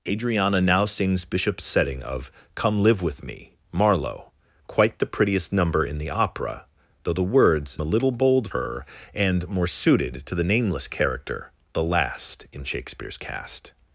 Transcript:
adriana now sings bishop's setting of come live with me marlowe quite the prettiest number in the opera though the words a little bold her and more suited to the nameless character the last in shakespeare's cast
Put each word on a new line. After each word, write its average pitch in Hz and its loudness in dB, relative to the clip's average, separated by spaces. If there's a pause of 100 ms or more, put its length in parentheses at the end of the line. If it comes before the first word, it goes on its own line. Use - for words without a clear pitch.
adriana 101 2
now 92 4
sings 95 0
bishop's - -2
setting 71 0
of 65 -8 (240)
come 107 0
live 101 4
with 78 -4
me 60 -14 (180)
marlowe 82 0 (340)
quite - 2
the - 2
prettiest 98 0
number 82 2
in 73 -6
the 78 -6
opera 71 -4 (380)
though 85 -2
the 87 0
words 90 2
a 78 -2
little 120 2
bold 127 2
her 62 -6 (300)
and 92 2
more 90 0
suited 69 2
to 90 -6
the 85 0
nameless 98 0
character 62 -4 (180)
the 82 -2
last 82 -2
in 69 -12
shakespeare's - -8
cast - -10 (240)